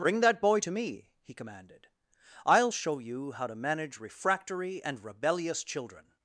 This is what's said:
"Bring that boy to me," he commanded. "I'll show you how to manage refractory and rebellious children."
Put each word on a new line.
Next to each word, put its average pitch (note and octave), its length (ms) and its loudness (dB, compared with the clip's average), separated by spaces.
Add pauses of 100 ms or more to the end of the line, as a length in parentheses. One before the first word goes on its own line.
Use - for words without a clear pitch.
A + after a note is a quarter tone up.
"Bring F#3+ 200 2
that A3+ 200 4
boy G#3 200 4
to F#3+ 100 -4
me," F3+ 500 -6
he - 140 -18
commanded. F#2+ 540 -16 (580)
"I'll A3+ 260 8
show D3+ 300 -2
you B2+ 320 -6
how A#2+ 160 -4
to A2 80 -8
manage D3 440 -4
refractory F#3 840 -2
and C3 180 -6
rebellious D3 600 -2
children." A2 480 -10 (120)